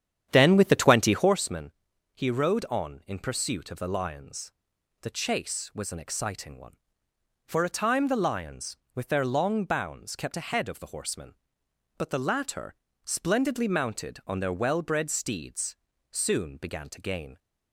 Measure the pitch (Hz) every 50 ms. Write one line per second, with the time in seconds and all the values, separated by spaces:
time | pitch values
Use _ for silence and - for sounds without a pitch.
0 | _ _ _ _ _ _ - 131 131 165 190 196 190 - 143 - - 139 123 113
1 | - 110 101 - - 190 202 - - - 92 80 73 73 _ _ _ _ _ _
2 | _ _ _ - 139 127 120 127 143 165 208 233 - - 120 107 82 73 69 69
3 | - - 98 90 - 131 123 - - - 104 80 - - - - 90 90 95 95
4 | 92 82 76 71 69 - - - - - _ _ _ _ _ _ _ _ _ _
5 | - 117 - - - - 233 - - - - - - - _ 107 101 - 90 82
6 | 78 - - - 117 107 95 - - 76 69 64 65 57 - _ _ _ _ _
7 | _ _ _ _ _ _ _ _ _ _ - 160 170 175 - - 214 226 247 269
8 | 277 269 269 233 180 156 117 95 82 73 67 65 - - - _ _ _ _ 123
9 | 123 - 151 143 135 127 123 143 170 202 220 220 196 - 165 139 98 80 69 62
10 | - - - - - - - 175 - - - 240 160 95 82 - 90 - - 76
11 | 69 - - - 71 64 - _ _ _ _ _ _ _ _ _ _ _ _ _
12 | 165 - - 135 127 160 233 277 277 - - - 57 50 - _ _ _ _ _
13 | _ - - - - 165 202 247 269 285 247 240 233 208 185 160 135 113 107 -
14 | - 67 64 - _ - 95 95 95 92 92 87 117 127 151 170 160 - 156 151
15 | 170 151 - - - - 110 82 69 64 - - - - - _ _ _ _ _
16 | _ _ - - - - 208 127 87 73 69 69 - 85 - 80 73 71 - -
17 | - 98 95 87 76 67 64 _ _ _ _ _ _ _